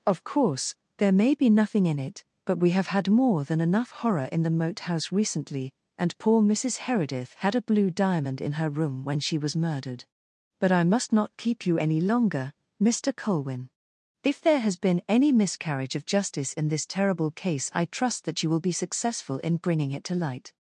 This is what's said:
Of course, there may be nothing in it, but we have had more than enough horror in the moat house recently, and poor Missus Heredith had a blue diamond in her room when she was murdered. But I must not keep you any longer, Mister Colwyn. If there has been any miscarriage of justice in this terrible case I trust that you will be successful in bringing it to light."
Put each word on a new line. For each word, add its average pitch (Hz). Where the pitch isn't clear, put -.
Of 190
course, 190
there 202
may 214
be 262
nothing 214
in 156
it, 135
but 185
we 175
have 185
had 185
more 214
than 160
enough 190
horror 180
in 160
the 165
moat 160
house 170
recently, 147
and -
poor 220
Missus 214
Heredith 139
had 202
a 247
blue 208
diamond 165
in 147
her 156
room 143
when 143
she 160
was 147
murdered. 139
But 185
I 180
must 202
not 214
keep -
you 170
any 156
longer, 185
Mister 233
Colwyn. 135
If 285
there 302
has 214
been 175
any 262
miscarriage 156
of 147
justice 190
in 151
this 151
terrible 175
case 156
I 175
trust -
that -
you 160
will 160
be 180
successful -
in 165
bringing 156
it 139
to 180
light." 139